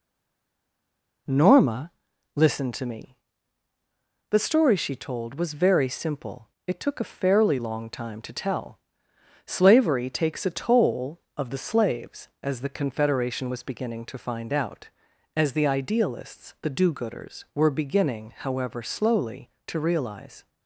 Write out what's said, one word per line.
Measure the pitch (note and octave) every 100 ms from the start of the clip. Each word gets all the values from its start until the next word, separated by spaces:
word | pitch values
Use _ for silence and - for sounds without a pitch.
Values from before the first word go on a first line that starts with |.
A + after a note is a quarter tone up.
| _ _ _ _ _ _ _ _ _ _ _ _ -
Norma, | C3+ D#3+ C4+ C3+ A2 D#3 _ _ _ _ -
listen | D#3 - C3
to | -
me." | B2 A2+ - _ _ _ _ _ _ _ _ _ _ _ _
The | G#3+
story | - D#4 D#4 F#3+
she | -
told | C3+ - A#2+ A#2
was | C#3 E3
very | D3 F3+ F3 C3
simple. | - D#3+ D3 A2 G2 - _ -
It | F#3
took | C#4+ -
a | A3+
fairly | - F#3 G3+ G#3+ C3+
long | A#2 A2 A2+
time | - A#2 G#2+
to | -
tell. | A#2+ G3 D3 - - _ _ _ _ _ _ -
Slavery | - F#3 A#3+ G#3+ B2+ B2
takes | - D#3+ -
a | F#3
toll | - - B3 D3 B2 B2+ E3+ _ -
of | B2+
the | C3
slaves | - A3+ G3 A#2+ - - - _
(as | C#3 B2
the | C3+
Confederation | - C#3+ - D3 C3+ B2 - C3
was | B2
beginning | - B2 B2 A#2 A#2
to | B2+
find | - A#2 A#2
out, | C#3+ A#2+ - - _ _ _ _ -
as | D3+
the | C#3 D3
idealists, | C#3 C3+ A3+ E3+ A#2+ - - - _
the | -
do | C3+ F3+
gooders, | D3 A2+ - - - -
were | C#3+ D#3
beginning, | C3+ C#3+ G3 E3 A2 A2 -
however | C#3 C3 B2+ B2
slowly | A#2 - A3 A3+ A#2 A2 B2 _ -
to | D#3+
realize). | D#3 E3+ A#2+ G2+ F2+ - _ _